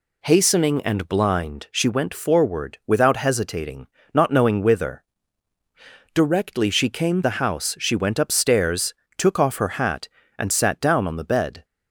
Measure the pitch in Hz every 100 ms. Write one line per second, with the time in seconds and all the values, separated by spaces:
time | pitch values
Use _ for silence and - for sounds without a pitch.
0 | _ _ - 175 185 185 151 147 - 104
1 | 87 95 104 90 78 73 - - 123 117
2 | 165 - - 170 131 82 71 - - 107
3 | 127 131 135 120 104 87 76 67 64 _
4 | _ 143 170 135 120 104 104 107 73 67
5 | _ _ _ _ _ _ _ _ - -
6 | _ - 151 175 - - 107 - 127 -
7 | 170 180 131 101 127 80 - - - 113
8 | 95 110 151 - - 117 85 90 - _
9 | _ - 190 190 139 - 98 - 120 67
10 | - _ _ - 98 - 110 - 143 160
11 | 92 80 80 123 78 - _ _ _